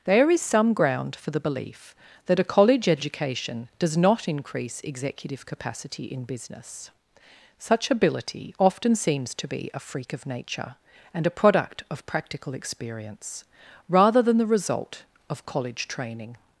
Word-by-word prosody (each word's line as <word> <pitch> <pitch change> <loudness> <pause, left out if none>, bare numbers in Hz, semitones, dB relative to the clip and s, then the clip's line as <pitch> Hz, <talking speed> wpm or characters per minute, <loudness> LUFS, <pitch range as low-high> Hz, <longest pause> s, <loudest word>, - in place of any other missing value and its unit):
There 245 - +6
is 345 -1 +4
some 225 -3 +4
ground 140 -7 +1
for - - -9
the 155 0 -2
belief 145 -4 -7 0.3
that 180 0 +3
a - - +5
college 210 +4 +5
education 140 -6 -2
does 170 -3 0
not 195 +6 +4
increase 140 -6 -6
executive 140 0 -8
capacity - - -9
in 130 - -9
business. 125 -2 -12 0.7
Such 225 +4 +1
ability 250 - 0
often 195 +5 +4
seems 145 - -1
to - - -6
be - - -7
a - - -6
freak 125 - -10
of 155 - -9
nature 125 -3 -8 0.4
and 170 0 0
a 175 - -4
product 205 -5 +4
of 155 - -9
practical 155 -3 -6
experience, 110 -5 -9 0.4
rather 210 +8 +7
than 235 -1 +4
the 225 -1 +2
result 210 -5 -2 0.3
of - - -8
college 125 -4 -5
training. 115 -2 -9
155 Hz, 150 wpm, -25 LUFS, 130-210 Hz, 0.7 s, rather